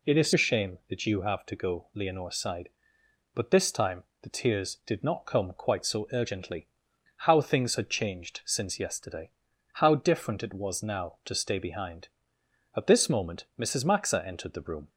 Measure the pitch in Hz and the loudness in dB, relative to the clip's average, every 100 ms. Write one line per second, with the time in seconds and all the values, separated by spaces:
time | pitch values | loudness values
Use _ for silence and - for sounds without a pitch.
0 | - 147 151 139 - 117 98 - _ 95 | 4 4 6 4 4 2 0 -6 _ -4
1 | 113 104 98 98 - 104 92 87 - 101 | 0 0 0 -4 -6 -4 -2 -4 -6 -6
2 | 95 92 87 - 104 87 87 _ _ _ | -4 -4 -6 -4 -4 -6 -10 _ _ _
3 | _ _ _ - 117 190 185 - 98 92 | _ _ _ -6 4 4 4 0 0 -2
4 | _ _ - - 123 101 92 - - 107 | _ _ -12 0 2 2 -2 -8 -6 -2
5 | 139 - - 120 92 - - 101 - 110 | -2 -4 0 0 0 -4 0 0 0 -4
6 | 107 123 117 98 90 87 _ _ _ _ | -2 -2 -2 -4 -6 -10 _ _ _ _
7 | _ _ - 160 - 139 120 - 104 - | _ _ 6 6 6 2 2 0 -2 -2
8 | 107 90 87 - - - 98 - 90 - | -2 -4 -10 -12 -4 -4 -4 -4 -4 -6
9 | - 82 - _ _ _ _ - 156 151 | -8 -10 -12 _ _ _ _ 4 6 6
10 | - 160 - 104 101 95 98 95 107 101 | 4 2 0 -4 -6 -4 -4 -4 -4 -4
11 | 87 - - 98 - 98 90 82 90 85 | -6 -10 -6 -6 -2 -2 -2 -6 -8 -10
12 | - _ _ _ _ _ _ - - 240 | -20 _ _ _ _ _ _ -4 4 4
13 | - 123 85 87 - - 117 139 147 202 | 6 0 -2 -8 -14 -6 -4 -2 0 0
14 | - 95 90 90 - 87 80 78 76 | 0 -2 -2 -8 -8 -10 -8 -10 -10